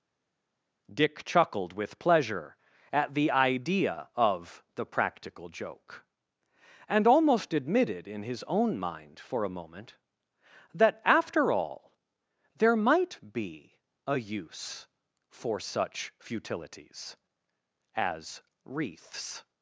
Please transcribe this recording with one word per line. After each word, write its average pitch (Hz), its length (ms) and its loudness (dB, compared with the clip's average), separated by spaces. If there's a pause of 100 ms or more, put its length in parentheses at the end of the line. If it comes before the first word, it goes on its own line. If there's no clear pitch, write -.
(920)
Dick 143 320 -2
chuckled 98 480 2
with 101 260 -6
pleasure 110 580 0 (360)
at 139 220 -2
the 147 160 2
idea 131 840 0
of 95 480 0 (120)
the 117 100 -6
practical 90 640 -4
joke, - 560 -14 (800)
and 208 200 4
almost 269 460 6
admitted 139 540 0
in 104 160 -8
his 120 240 -8
own 196 320 0
mind 78 400 -8
for 113 260 -4
a 95 40 -4
moment, 90 480 -12 (760)
that 208 320 2
after 277 460 4
all 82 460 -2 (580)
there 226 220 4
might 277 420 2 (140)
be 82 420 -8 (320)
a 139 120 0
use 101 680 -10 (420)
for 107 300 -6
such - 600 -6
futilities - 1000 -10 (800)
as 85 480 -4 (220)
wreaths. - 800 -10 (160)